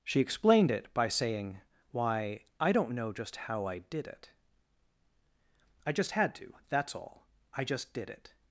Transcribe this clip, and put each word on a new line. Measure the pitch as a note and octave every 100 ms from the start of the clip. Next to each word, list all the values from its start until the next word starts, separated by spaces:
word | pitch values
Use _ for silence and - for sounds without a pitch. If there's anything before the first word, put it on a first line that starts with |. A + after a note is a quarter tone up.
She | - C#3
explained | B2+ - G#3+ A3 E3
it | G#2 -
by | - A2+
saying | - A#2 G#2+ G2 F#2+ _ _ _
"Why, | B2 A#2 A2 G#2 G#2+ _ _
I | D#3+
don't | A3+ A#2
know | B2 A2+
just | G#2 A2
how | - - A2
I | G2 F#2
did | - D#3 C3+
it | - - _ _ _ _ _ _ _ _ _ _ _ _ _ _ _
I | -
just | D3+ F#3
had | G#3+ F#3+
to, | - - - _
that's | C#3 C#3+
all | - - - _ _ _
I | -
just | C3+ C3 -
did | - A2+
it." | - - _ _